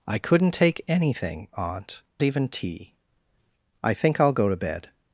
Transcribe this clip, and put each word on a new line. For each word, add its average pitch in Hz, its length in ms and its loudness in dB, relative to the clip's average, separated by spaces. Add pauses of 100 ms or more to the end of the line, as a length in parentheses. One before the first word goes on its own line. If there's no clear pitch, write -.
I 107 100 -2
couldn't 175 340 2
take 170 360 2
anything, 120 640 -2
aunt, 92 480 -8 (220)
even 139 260 0
tea. - 460 -8 (880)
I 113 120 2
think 156 240 2
I'll 143 140 6
go 110 160 2
to 95 80 0
bed.' 82 320 -6 (240)